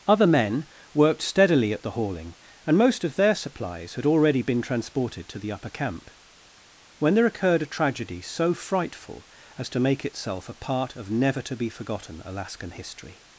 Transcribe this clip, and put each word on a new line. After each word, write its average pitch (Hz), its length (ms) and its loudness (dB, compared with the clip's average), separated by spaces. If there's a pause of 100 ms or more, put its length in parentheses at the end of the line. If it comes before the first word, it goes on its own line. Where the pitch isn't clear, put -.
Other 208 200 6
men 135 380 4 (280)
worked 151 280 4
steadily 151 520 4
at - 100 -6
the 107 80 -6
hauling, 90 440 -6 (300)
and 160 120 4
most 233 260 4
of 156 120 -4
their 202 200 4
supplies 87 600 -10
had 123 100 -6
already 151 360 4
been 120 200 0
transported 117 680 -4
to 107 100 -12
the 104 120 -6
upper 104 180 -10
camp; 104 400 -8 (880)
when 156 160 2
there 226 140 6
occurred 180 340 2
a 151 140 -6
tragedy 113 480 -2
so 170 320 -2
frightful - 760 -6 (300)
as 123 100 -8
to 120 120 -2
make 135 260 0
itself - 420 -8
a 101 60 -12
part 127 420 -6
of 101 140 -12
never 131 320 2
to 127 140 -8
be 117 120 -4
forgotten 101 560 -10
Alaskan 92 480 -10
history. - 520 -16 (140)